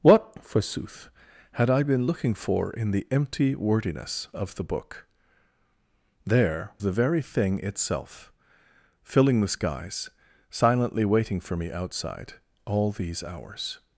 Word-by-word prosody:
What, - - +8
forsooth, - - -3 0.4
had 120 +1 +3
I 130 +2 +5
been 135 -3 +2
looking 140 -8 0
for 95 - -2
in 110 -2 -3
the 100 -1 -1
empty 135 0 +2
wordiness 105 - -2
of - - -6
the - - -5
book? - - -7 1.2
There 105 -4 +2
the 100 -1 0
very 130 - +2
thing 95 -5 0
itself, 100 +1 -4 0.7
filling 135 -4 +5
the 100 - +2
skies, - - -4 0.4
silently 120 -2 +3
waiting 105 -2 +2
for 90 0 -6
me 85 0 -4
outside, 90 +2 -6 0.3
all 105 0 +1
these 90 -5 -5
hours! - - -8
110 Hz, 130 wpm, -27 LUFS, 95-125 Hz, 1.2 s, What